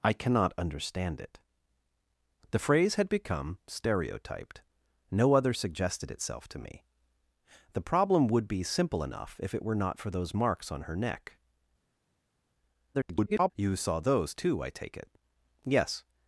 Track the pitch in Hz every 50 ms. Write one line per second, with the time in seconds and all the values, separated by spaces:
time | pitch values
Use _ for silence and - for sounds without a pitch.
0 | - 107 107 - - 131 123 113 95 85 - - 87 82 71 76 - - - 92
1 | 92 87 78 - - - - - _ _ _ _ _ _ _ _ _ _ _ _
2 | _ _ _ _ _ _ _ _ - _ - - - - 143 160 175 208 - -
3 | 202 196 208 202 _ - 90 71 69 78 90 - _ - - - - 117 107 92
4 | 76 - - 55 _ - - - - _ - - _ _ _ _ _ _ _ _
5 | _ _ 95 101 120 139 139 135 131 127 117 - - 92 78 - 95 90 - -
6 | - 65 - - - - 57 60 - - - 65 58 - - - _ _ _ _
7 | _ _ _ _ _ _ _ _ _ _ - - _ _ - 107 - - 165 175
8 | 196 196 190 170 139 110 117 117 110 104 104 92 87 - - - 180 165 - 82
9 | 73 67 - - 53 - - - - - - - - 110 110 104 98 92 - -
10 | - 107 87 90 90 85 - 104 120 120 87 - - - 80 71 - - 80 90
11 | 117 120 - - _ - - _ _ _ _ _ _ _ _ _ _ _ _ _
12 | _ _ _ _ _ _ _ _ _ _ _ _ _ _ _ _ _ _ _ 139
13 | 131 - 85 - 107 - 208 - 180 180 _ - 101 98 95 90 - 101 82 82
14 | 78 131 139 113 80 71 - - - 180 143 82 65 65 - - - - - -
15 | - _ _ _ _ _ _ _ _ _ _ _ _ 131 139 123 - - - -
16 | _ _ _ _ _